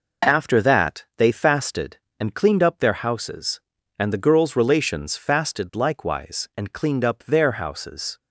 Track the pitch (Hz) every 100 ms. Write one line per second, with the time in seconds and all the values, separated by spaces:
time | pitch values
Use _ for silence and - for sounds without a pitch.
0 | _ _ - 151 - 117 110 120 80 -
1 | _ _ 117 - 160 143 - 98 69 -
2 | _ _ 110 - 208 202 170 - 120 98
3 | 117 117 - 76 - - _ _ _ -
4 | 104 101 143 160 165 127 120 156 143 80
5 | 76 - - 147 156 - 92 107 135 151
6 | 87 71 - - - - 101 - 156 135
7 | 120 113 - 156 147 104 80 71 - 73
8 | - - _